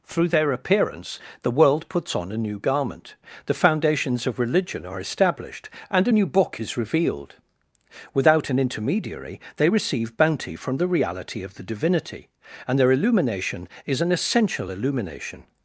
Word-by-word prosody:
Through 170 +1 0
their 155 -3 +3
appearance 125 - -1 0.2
the - - 0
world 150 +3 +4
puts 175 -4 -3
on 90 +2 -4
a 110 - -6
new 105 -3 -4
garment, 135 +3 -3 0.3
the - - 0
foundations 155 -7 +2
of 130 0 -3
religion 175 +10 -1
are - - -8
established, 435 - -1 0.2
and 190 0 +3
a 245 - +4
new 215 -3 +4
book 190 - +1
is 110 - -6
revealed. 115 - -2 0.8
Without 155 +3 +4
an 130 -1 +1
intermediary 135 - -3 0.2
they - - +4
receive 115 - 0
bounty 155 -3 +1
from 130 +1 -4
the 180 - +1
Reality 90 - -2
of 95 0 -12
the - - -13
Divinity, 160 - -2 0.4
and 130 +2 0
their 130 0 +6
illumination 130 - +1 0.2
is 135 +2 -1
an 175 +1 +1
essential 180 - +1
illumination. 105 - -5
135 Hz, 155 wpm, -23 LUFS, 115-170 Hz, 0.8 s, their